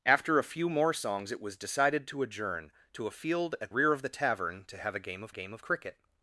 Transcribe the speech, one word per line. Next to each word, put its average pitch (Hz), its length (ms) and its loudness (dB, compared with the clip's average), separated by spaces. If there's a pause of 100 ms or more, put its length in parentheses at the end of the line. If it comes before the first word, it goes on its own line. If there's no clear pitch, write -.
After 147 340 6
a 127 40 4
few 170 240 -2
more 160 260 4
songs 101 380 -2
it 120 80 -4
was 101 180 -8
decided 139 500 2
to 139 160 -4
adjourn 101 480 -4 (220)
to 117 120 -6
a 101 60 -4
field 170 500 -2
at 101 100 -8
rear 139 220 4
of 135 120 2
the 131 60 -2
tavern 98 560 -2
to 98 120 -14
have 101 160 -4
a 104 60 -4
game 95 240 -8
of 110 100 -14
game 95 240 -10
of 113 100 -16
cricket. - 340 -4 (260)